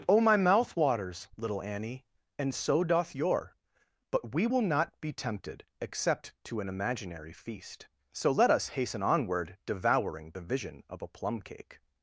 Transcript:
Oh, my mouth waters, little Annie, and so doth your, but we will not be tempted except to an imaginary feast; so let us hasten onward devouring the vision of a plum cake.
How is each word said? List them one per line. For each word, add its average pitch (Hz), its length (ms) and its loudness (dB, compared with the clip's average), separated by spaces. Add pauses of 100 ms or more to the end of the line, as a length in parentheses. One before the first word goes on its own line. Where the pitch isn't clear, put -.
Oh, 208 100 8
my 220 160 8
mouth 202 400 4
waters, 110 640 0
little 104 240 -2
Annie, 104 440 -6 (340)
and 135 160 -2
so 156 280 2
doth 170 300 0
your, 147 420 -2 (540)
but 117 240 -2
we 185 140 2
will 247 160 2
not 160 400 2
be 156 100 -4
tempted 104 540 -6 (160)
except - 520 -2 (120)
to 113 160 -4
an 98 80 -4
imaginary 95 640 -6
feast; - 560 -14 (240)
so - 180 2
let 208 180 4
us 120 200 2
hasten 120 340 -2
onward 95 600 0
devouring 95 680 -2
the 92 100 -10
vision 87 480 -6
of 90 120 -10
a 92 80 -8
plum 107 320 -6
cake. - 400 -18 (220)